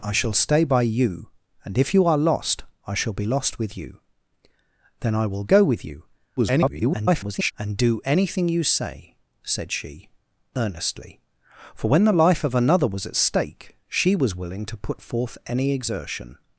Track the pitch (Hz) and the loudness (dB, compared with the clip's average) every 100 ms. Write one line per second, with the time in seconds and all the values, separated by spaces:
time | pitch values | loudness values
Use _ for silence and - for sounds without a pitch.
0 | 104 104 117 104 - 151 156 127 120 113 | -2 -2 2 2 4 4 4 2 2 2
1 | 117 85 104 _ _ _ - 95 135 190 | 0 0 -12 _ _ _ -4 0 4 4
2 | 170 151 160 143 - - - _ - 101 | 4 4 2 0 0 -2 -4 _ -6 -4
3 | - 101 104 135 - - 110 98 71 - | -2 -2 -2 0 0 -2 -6 -6 -12 -14
4 | _ _ _ _ _ _ _ _ _ _ | _ _ _ _ _ _ _ _ _ _
5 | 113 110 110 98 101 202 185 117 - 73 | -2 0 0 -2 4 6 6 0 -4 -14
6 | - _ _ - 110 135 117 73 117 170 | -18 _ _ -2 2 2 2 0 -2 0
7 | 107 165 101 - - - 104 101 120 113 | 0 0 -2 -4 -6 -4 -6 0 0 0
8 | 135 156 196 - 175 170 156 - 104 67 | 0 0 0 0 0 2 2 0 -2 -10
9 | - _ _ _ - - 80 - 82 76 | -18 _ _ _ -4 -4 -4 -8 -8 -16
10 | - _ _ _ _ 131 110 82 - - | -20 _ _ _ _ -4 -4 -2 -4 -4
11 | - - _ _ _ - - - 110 151 | -16 -20 _ _ _ -20 -20 -4 2 4
12 | 214 180 165 170 143 123 123 175 135 95 | 4 4 4 4 0 2 2 2 2 -2
13 | - - - 190 82 - - _ _ - | -4 0 0 0 -4 -10 -20 _ _ -2
14 | 185 196 123 87 87 95 107 - - 127 | 0 2 0 -2 -8 -8 -8 -8 -6 -8
15 | - 117 123 - - 123 139 135 120 98 | -6 -4 -4 -8 -6 -2 -2 -2 -4 -6
16 | 73 - 60 - _ | -6 -10 -12 -16 _